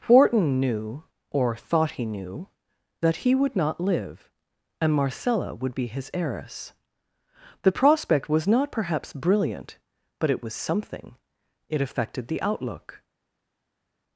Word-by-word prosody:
Wharton 225 - +7
knew, 120 +2 -2 0.3
or 125 -5 +1
thought 160 +5 +1
he 120 - -5
knew, 105 - -7 0.5
that 165 0 +3
he 250 +8 +3
would 270 -1 +1
not 160 -4 0
live, 180 -1 -2 0.5
and 160 -1 +3
Marcella 150 - 0
would 130 0 -4
be 125 -2 -2
his 130 +3 -7
heiress. 165 -8 -5 0.9
The 190 - +7
prospect 270 - +4
was 155 +2 +1
not 255 +7 +3
perhaps 175 -9 -3
brilliant, 190 +8 0 0.4
but - - +1
it - - +1
was - - -7
something; 210 - -4 0.5
it 150 -2 -1
affected 125 -3 -3
the 160 - -3
outlook. 210 +1 -4
160 Hz, 130 wpm, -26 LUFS, 130-200 Hz, 0.9 s, Wharton